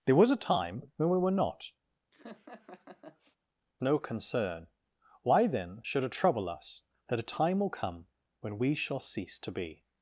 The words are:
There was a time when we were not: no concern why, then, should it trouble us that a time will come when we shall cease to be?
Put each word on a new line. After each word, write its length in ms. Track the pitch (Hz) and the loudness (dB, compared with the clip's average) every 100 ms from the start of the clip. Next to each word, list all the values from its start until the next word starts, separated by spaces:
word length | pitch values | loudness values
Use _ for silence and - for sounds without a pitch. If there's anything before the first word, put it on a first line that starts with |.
There 100 | - | 6
was 160 | 135 233 | 6 6
a 40 | |
time 560 | 262 - 98 87 104 - - | 4 2 0 0 -6 -12 0
when 120 | 160 | 2
we 80 | 185 | 4
were 140 | 180 | 2
not: 400 | 190 117 - - _ _ _ _ _ 233 214 - 240 - 185 - - 156 _ _ _ _ _ _ _ | 2 0 -2 -16 _ _ _ _ _ -20 -18 -18 -20 -20 -20 -20 -20 -20 _ _ _ _ _ _ _
no 160 | 131 147 | 0 0
concern 720 | - 113 - 131 98 82 85 _ _ _ _ - | 0 -6 -2 -2 -2 -4 -12 _ _ _ _ -8
why, 260 | 120 160 226 | 2 4 4
then, 340 | 123 87 107 | 0 -4 -10
should 220 | - 139 | -2 -2
it 80 | 127 | -2
trouble 380 | - 185 117 90 | 2 2 2 -2
us 320 | 82 - - _ _ - | -6 -8 -12 _ _ -4
that 120 | 117 | -2
a 40 | |
time 380 | 110 - 160 190 | -2 0 2 2
will 80 | 202 | -2
come 380 | - 95 87 85 _ _ _ | -2 -6 -6 -16 _ _ _
when 180 | 107 104 | -8 0
we 160 | 131 | 0
shall 240 | 151 - 139 | 0 -2 -4
cease 400 | - - 90 - | -4 -6 -6 -6
to 140 | - | -6
be? 320 | 90 85 76 _ _ | -6 -8 -10 _ _